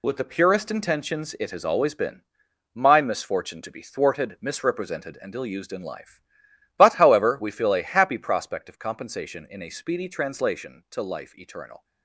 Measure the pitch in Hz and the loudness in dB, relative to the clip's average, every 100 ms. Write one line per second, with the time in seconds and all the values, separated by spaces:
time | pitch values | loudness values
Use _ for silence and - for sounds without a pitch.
0 | 120 135 131 - 180 208 - 214 190 151 | -4 -4 -6 2 4 4 0 -6 -2 -4
1 | - 156 156 - 101 87 80 90 147 143 | -4 -6 -6 -8 -8 -4 -2 0 0 -2
2 | 87 - _ _ _ _ _ 113 135 151 | -6 -6 _ _ _ _ _ 2 6 6
3 | 135 107 - 98 - 82 92 110 - - | 4 -6 -2 -4 -4 -14 -16 -18 -14 2
4 | 139 139 120 - 127 143 131 117 90 82 | 2 2 -6 -6 -10 -2 -2 -2 -6 -8
5 | - - 98 113 123 95 90 95 82 60 | -10 -16 -12 -10 -8 -8 -8 -12 -10 -14
6 | - _ _ _ _ _ _ - 208 - | -18 _ _ _ _ _ _ 6 6 8
7 | 160 107 110 135 104 - 110 95 85 185 | 8 8 4 0 -8 -2 0 0 2 2
8 | 185 113 - 92 - 80 - _ 110 110 | 2 -2 -2 -2 -2 -10 -12 _ -8 -8
9 | - 98 76 85 78 98 85 - - 175 | -10 -10 -10 -14 -14 -14 -14 -12 -8 -6
10 | 185 - 139 135 123 85 - 64 _ - | -8 -6 -6 -2 -2 -2 -10 -20 _ -10
11 | 98 82 67 - 90 87 62 - _ _ | -6 -8 -10 -20 -18 -16 -16 -18 _ _